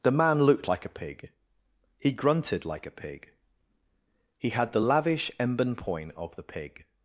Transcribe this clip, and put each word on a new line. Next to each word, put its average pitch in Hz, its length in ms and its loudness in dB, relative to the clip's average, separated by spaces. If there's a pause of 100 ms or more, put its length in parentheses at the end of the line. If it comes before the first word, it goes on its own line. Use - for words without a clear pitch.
The 135 80 4
man 151 320 4
looked 139 260 6
like 90 180 0
a - 40 -10
pig. - 420 -12 (680)
He 143 140 0
grunted 135 540 0
like 78 220 -8
a 76 40 -12
pig. - 420 -14 (1040)
He 120 140 -2
had 120 220 0
the 110 80 4
lavish 151 600 2
embonpoint 120 760 -2
of 82 220 -10
the 78 80 -14
pig. - 420 -12 (180)